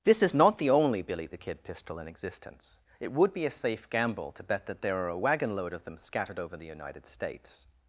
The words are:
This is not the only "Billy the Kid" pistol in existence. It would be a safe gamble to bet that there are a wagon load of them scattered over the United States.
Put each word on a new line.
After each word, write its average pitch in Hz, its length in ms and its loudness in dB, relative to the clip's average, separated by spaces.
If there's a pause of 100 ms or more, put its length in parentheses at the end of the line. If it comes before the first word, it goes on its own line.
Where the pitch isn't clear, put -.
This 220 200 8
is 180 100 4
not 165 240 8
the 139 140 2
only 135 320 4
"Billy 85 240 -6
the 87 100 -12
Kid" - 260 -10
pistol - 360 -10
in 80 80 -12
existence. - 760 -12 (180)
It 107 120 -8
would 180 240 2
be 170 100 -4
a 143 60 0
safe - 400 -4
gamble 110 420 0
to - 120 -16
bet 98 220 -2
that 95 140 -8
there 95 160 0
are 90 140 -2
a 85 80 -4
wagon 127 380 0
load 87 180 -4
of 85 100 -12
them 80 140 -14
scattered 98 420 -6
over 85 160 -8
the 80 180 -14
United 71 320 -14
States. - 640 -10 (200)